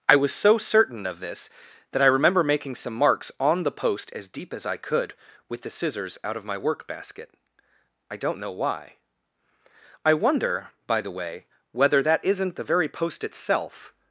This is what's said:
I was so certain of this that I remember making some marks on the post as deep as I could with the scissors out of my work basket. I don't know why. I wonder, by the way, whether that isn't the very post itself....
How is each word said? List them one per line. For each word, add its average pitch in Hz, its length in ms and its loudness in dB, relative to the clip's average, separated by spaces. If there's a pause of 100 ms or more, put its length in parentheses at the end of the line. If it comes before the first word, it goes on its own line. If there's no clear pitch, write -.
I 143 80 8
was 139 180 4
so 214 240 4
certain 131 480 0
of 87 140 -4
this 90 300 -10 (420)
that 135 100 0
I 139 40 6
remember 151 380 6
making 147 320 0
some 117 180 -8
marks 120 460 2
on 165 240 2
the 151 80 0
post - 420 -2
as 101 140 -10
deep 160 260 -10
as 117 120 -10
I 95 120 -4
could 117 360 -4 (360)
with 120 120 -6
the - 80 -8
scissors 104 540 -6
out 110 140 -4
of 101 80 -10
my 101 120 -4
work 139 300 -4
basket. 82 440 -12 (800)
I 110 80 -8
don't 139 220 -4
know 101 120 -6
why. 95 440 -6 (1080)
I 156 100 4
wonder, 151 560 0 (180)
by 113 140 0
the 98 100 -8
way, 87 340 -8 (260)
whether 139 320 4
that 156 220 2
isn't 185 300 0
the 123 80 -6
very 156 260 0
post - 340 -6
itself.... - 680 -4 (160)